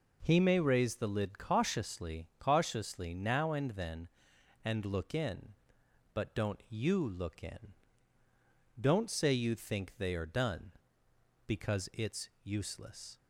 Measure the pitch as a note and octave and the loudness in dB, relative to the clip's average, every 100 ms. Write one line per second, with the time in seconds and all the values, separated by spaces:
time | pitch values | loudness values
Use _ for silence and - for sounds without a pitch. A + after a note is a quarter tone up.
0 | _ _ - E3+ F#3 F#3 D3 B2+ B2 - | _ _ 4 6 6 4 6 4 4 0
1 | G#2+ G2+ G2 - - G3+ A3+ - G#2 - | -2 0 0 -4 2 2 4 -2 -4 -6
2 | E2+ D#2+ D#2 _ - D3+ E3 A#2 G2+ - | -6 -6 -10 _ 2 4 4 -4 -6 -6
3 | F2 F2+ G#2 C3 D#3+ D3+ C#3 G2 E2+ D#2+ | -6 -2 0 0 0 -2 -2 -4 -4 -6
4 | E2+ _ _ _ _ _ A2 A2 G2+ G2 | -10 _ _ _ _ _ -2 -2 0 -2
5 | - D#3 D3 F2 - - _ _ _ _ | -2 -2 -2 -4 -12 -20 _ _ _ _
6 | _ - G2 - G#2 - - A2 C#3 G3 | _ -4 -2 0 0 -2 -8 -2 0 2
7 | C3+ F2+ F2 - E2 - A#2 - _ _ | 0 -2 -6 -6 -12 -10 -16 -20 _ _
8 | _ _ _ _ _ _ _ - B2 F#3 | _ _ _ _ _ _ _ 0 4 4
9 | A3+ - D3+ B2+ A#2+ A2+ - G#2 F#2 - | 2 0 2 2 2 -2 -2 -4 -4 -2
10 | F#2 F2 D#2+ A#2+ B2 F2 F#2 - _ _ | -2 0 -2 0 0 -2 -10 -18 _ _
11 | _ _ _ _ - G#2+ - G2+ F2+ - | _ _ _ _ -6 -4 0 -2 -2 -4
12 | G#2+ - - _ G2+ G#2 F#2+ - G#2+ - | -4 -4 -12 _ -4 -2 -2 -8 -14 -14
13 | - - | -16 -16